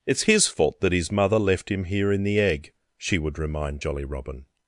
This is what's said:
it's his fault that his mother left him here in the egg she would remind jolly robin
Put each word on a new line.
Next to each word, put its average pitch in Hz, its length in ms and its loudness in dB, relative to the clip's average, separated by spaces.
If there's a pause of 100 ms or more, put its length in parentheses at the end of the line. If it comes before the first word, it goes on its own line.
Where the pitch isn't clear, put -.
it's - 180 0
his 214 240 6
fault - 340 0
that 95 100 2
his 90 200 0
mother 101 280 2
left 95 300 0
him 95 160 -2
here 101 260 -2
in 98 120 0
the 104 160 2
egg 82 340 0 (240)
she - 200 -2
would 76 200 -4
remind 76 440 -4
jolly 71 260 -4
robin 67 400 -10 (220)